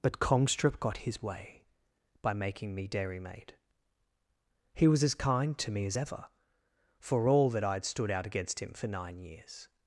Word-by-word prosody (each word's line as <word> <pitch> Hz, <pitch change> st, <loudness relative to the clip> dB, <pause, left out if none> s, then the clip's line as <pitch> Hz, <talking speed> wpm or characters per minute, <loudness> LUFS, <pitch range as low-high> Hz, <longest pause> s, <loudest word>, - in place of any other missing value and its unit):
But 130 Hz, -, 0 dB
Kongstrup 135 Hz, +2 st, +3 dB
got -, -, -2 dB
his -, -, -6 dB
way -, -, -10 dB, 0.6 s
by -, -, 0 dB
making 100 Hz, 0 st, -5 dB
me 95 Hz, 0 st, -7 dB
dairymaid. 95 Hz, -2 st, -7 dB, 1.2 s
He 160 Hz, -, +6 dB
was 155 Hz, -2 st, +6 dB
as 145 Hz, -3 st, +4 dB
kind 135 Hz, +3 st, +1 dB
to 115 Hz, -, -2 dB
me 100 Hz, -1 st, -2 dB
as 100 Hz, +4 st, -2 dB
ever, 135 Hz, +3 st, -5 dB, 0.7 s
for 125 Hz, 0 st, +1 dB
all 140 Hz, -1 st, +7 dB
that 110 Hz, -2 st, -2 dB
I'd 95 Hz, -1 st, -1 dB
stood 105 Hz, +2 st, -2 dB
out 95 Hz, -1 st, -2 dB
against -, -, -4 dB
him -, -, -10 dB
for -, -, -6 dB
nine 90 Hz, -3 st, -8 dB
years. 85 Hz, -3 st, -15 dB
105 Hz, 170 wpm, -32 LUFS, 95-135 Hz, 1.2 s, all